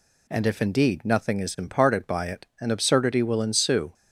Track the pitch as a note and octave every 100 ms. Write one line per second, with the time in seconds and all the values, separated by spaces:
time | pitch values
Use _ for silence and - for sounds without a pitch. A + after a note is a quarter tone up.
0 | _ _ _ G#2+ A2 G2+ G#2 G2 C#3 F2+
1 | G#2 A2 - G2+ F#2 - F2 - C3+ G#2
2 | - F2 F2 F#2 - _ A#2+ A2 - C3+
3 | B2 B2 A#2 A2+ A2 G#2+ - A#2+ D2+ _
4 | _